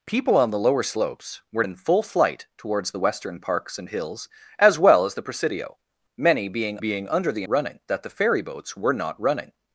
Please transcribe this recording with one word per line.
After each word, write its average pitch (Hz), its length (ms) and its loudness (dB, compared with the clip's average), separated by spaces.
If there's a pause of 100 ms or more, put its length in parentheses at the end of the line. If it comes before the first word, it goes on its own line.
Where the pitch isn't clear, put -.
People 247 280 2
on 123 160 6
the 104 80 -2
lower 120 240 4
slopes - 580 -4 (120)
were 110 100 0
in 95 140 -2
full 180 260 2
flight 131 460 0 (100)
towards 104 340 -4
the 98 80 -8
western 92 420 -4
parks - 360 -4
and 92 120 -12
hills, 82 400 -6 (300)
as 190 200 6
well 139 260 6
as 98 100 -4
the 120 60 -6
Presidio, 113 560 -6 (400)
many 127 320 2
being 104 300 -4
being 101 320 -4
under 170 240 0
the 107 160 -4
running 117 380 -2
that 95 160 -4
the 107 80 -10
ferry 196 320 0
boats 76 340 -12
were 110 160 0
not 87 280 -4
running. 135 320 -2 (220)